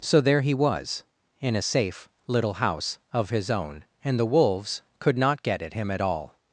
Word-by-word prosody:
So 160 - +6
there 145 +1 +5
he 140 +1 +2
was, 145 +1 0 0.4
in 125 -4 -1
a 105 - 0
safe 105 -5 0 0.2
little 115 -4 +1
house - - -1
of 115 -5 -1
his 110 -3 -1
own, 75 -9 -3 0.2
and 135 -3 0
the 115 - +3
wolves 105 -8 +3 0.2
could 140 -4 +2
not 140 +2 +3
get - - -1
at - - -9
him 110 -3 -4
at 95 - -2
all." 90 -5 -3
115 Hz, 200 wpm, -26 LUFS, 100-135 Hz, 0.4 s, So